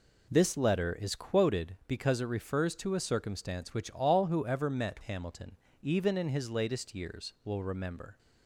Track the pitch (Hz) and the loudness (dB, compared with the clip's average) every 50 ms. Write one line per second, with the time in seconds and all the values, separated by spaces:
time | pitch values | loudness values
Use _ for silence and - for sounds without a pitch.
0 | _ _ _ _ _ _ 127 151 180 - - 143 131 113 98 90 85 85 87 - | _ _ _ _ _ _ 6 6 6 6 2 2 4 4 4 4 2 0 0 -2
1 | 104 98 - - - - - 196 196 156 98 87 82 82 92 - - - 131 117 | -4 -6 -6 -8 -6 2 4 6 6 6 4 2 -2 -4 -8 -16 -6 -6 -6 0
2 | - 139 131 117 127 117 120 110 - - - 139 160 170 - - - 190 190 185 | 2 2 2 2 0 -2 -2 -4 -4 -2 0 0 0 0 -2 -4 -4 -2 -2 -2
3 | - - 123 107 - 110 98 - - 104 92 90 85 - - 113 101 - - 120 | 0 0 0 0 0 -4 -6 -6 -6 -6 -6 -6 -6 -4 -6 -6 -6 -6 -6 0
4 | 131 143 165 190 196 170 170 165 - 120 131 131 151 143 135 127 117 95 - - | 4 6 6 6 4 4 0 0 0 0 0 0 0 -2 0 0 -2 -2 -4 -8
5 | - - 101 90 87 85 - - 92 90 90 _ _ _ _ _ - 139 165 190 | -8 -6 -6 -4 -6 -8 -8 -10 -14 -14 -14 _ _ _ _ _ -4 0 0 2
6 | 180 202 196 185 175 151 131 143 127 113 113 113 110 110 127 123 - - - 95 | 2 2 0 0 0 0 -2 -2 -2 -2 0 0 0 0 -2 -4 -6 -10 -8 -8
7 | 90 - - 87 - - _ _ _ 104 104 98 92 95 92 95 92 90 87 82 | -8 -8 -8 -12 -14 -14 _ _ _ -4 -4 -2 -2 -2 -4 -2 -4 -6 -6 -8
8 | - - 101 _ _ _ _ _ _ | -12 -16 -16 _ _ _ _ _ _